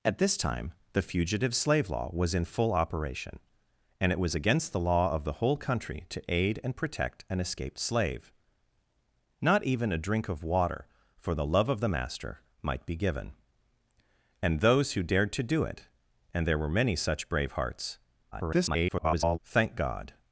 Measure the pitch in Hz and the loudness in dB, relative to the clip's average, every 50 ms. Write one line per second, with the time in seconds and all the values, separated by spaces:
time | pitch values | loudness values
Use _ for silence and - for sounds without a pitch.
0 | _ 113 98 - 185 202 - - - 76 60 60 57 85 - _ _ _ - 101 | _ 0 2 2 0 0 0 -2 -2 -2 -2 -2 -6 -8 -10 _ _ _ -2 -2
1 | 95 - - 90 85 85 104 98 123 123 117 - - 147 151 156 127 95 73 58 | 0 2 0 0 2 2 2 0 0 0 0 0 2 2 2 2 2 0 -2 -4
2 | 62 - - 85 90 85 92 90 85 - - - 113 113 98 85 82 - - 78 | -4 -4 0 0 0 2 2 0 0 0 0 0 2 2 2 2 0 0 0 -4
3 | 76 69 64 - - - - - _ _ _ _ _ _ _ _ _ _ _ _ | -4 -4 -6 -8 -10 -12 -14 -16 _ _ _ _ _ _ _ _ _ _ _ _
4 | 95 90 85 85 92 82 82 80 73 104 123 160 - - - 95 85 87 87 85 | 2 2 4 4 2 2 0 2 2 2 2 2 0 -2 -4 -2 2 4 4 4
5 | 90 85 78 80 73 78 73 - 110 127 147 143 - - 127 110 - - 67 78 | 4 2 0 0 -2 -4 -4 0 0 0 0 0 -2 -2 -2 -2 -2 -6 -10 -10
6 | 85 - - - - - 85 87 92 101 110 - - - - - - 151 - - | -10 -10 -10 -10 -4 -2 0 2 2 2 0 -2 -4 -6 -4 -4 -6 -6 -2 -2
7 | 64 64 - - - _ 95 92 90 - - - 65 67 - - - - 113 117 | -4 -4 -4 -10 -8 _ -2 -2 -2 -4 -4 -6 -6 -8 -6 -6 -6 -2 0 0
8 | 101 73 62 58 - - _ _ _ _ _ _ _ _ _ _ _ _ _ _ | 0 0 -2 -6 -10 -18 _ _ _ _ _ _ _ _ _ _ _ _ _ _
9 | _ _ _ _ _ _ _ _ - 151 190 208 - 131 127 113 120 110 87 82 | _ _ _ _ _ _ _ _ 2 2 2 4 2 0 0 0 0 0 0 0
10 | 80 98 110 110 107 - 90 71 85 80 85 92 90 82 73 - - _ _ _ | 0 0 -2 -2 0 -2 -6 -6 -2 0 2 2 2 0 -2 -6 -10 _ _ _
11 | _ _ _ _ - 98 82 73 73 73 82 95 110 131 135 104 117 110 85 65 | _ _ _ _ -4 -2 0 0 0 2 4 2 4 2 0 0 0 0 0 -2
12 | 62 - - - - 57 50 - _ _ _ _ - 76 65 64 - - 85 82 | -2 -6 -8 -10 -10 -10 -12 -12 _ _ _ _ -4 -4 -4 -4 -4 -6 -4 0
13 | 101 95 73 64 50 50 - _ _ _ _ _ _ _ _ _ _ _ _ _ | 0 0 0 -2 -8 -10 -14 _ _ _ _ _ _ _ _ _ _ _ _ _
14 | _ _ _ _ _ _ _ _ - 87 80 76 98 113 127 139 143 - - 101 | _ _ _ _ _ _ _ _ 0 2 2 6 6 6 6 6 2 0 -2 -4
15 | 90 82 95 92 104 101 - - 127 113 156 160 - - - - - _ _ _ | 0 2 2 2 2 2 -2 -6 -2 0 0 0 0 -2 -4 -12 -16 _ _ _
16 | _ _ _ _ _ _ - 87 82 82 78 76 78 76 80 107 127 123 87 76 | _ _ _ _ _ _ -2 0 2 2 2 2 0 0 2 2 2 2 0 0
17 | - - 78 - - _ 85 76 71 69 - - 65 60 - - - - - _ | 0 -2 -2 -2 -4 _ -2 -2 -2 -2 -2 -4 -4 -4 -6 -8 -10 -12 -12 _
18 | _ _ _ _ _ _ - - - 80 - 175 180 - 73 80 85 87 - 87 | _ _ _ _ _ _ -8 -6 -4 0 0 0 2 2 0 2 2 2 0 0
19 | - - 85 80 - 87 85 82 _ - - 120 113 - - - 78 64 55 50 | 0 0 0 2 2 2 0 -2 _ -2 0 0 0 0 -2 -4 -4 -4 -4 -8
20 | 50 - - _ _ _ | -12 -14 -18 _ _ _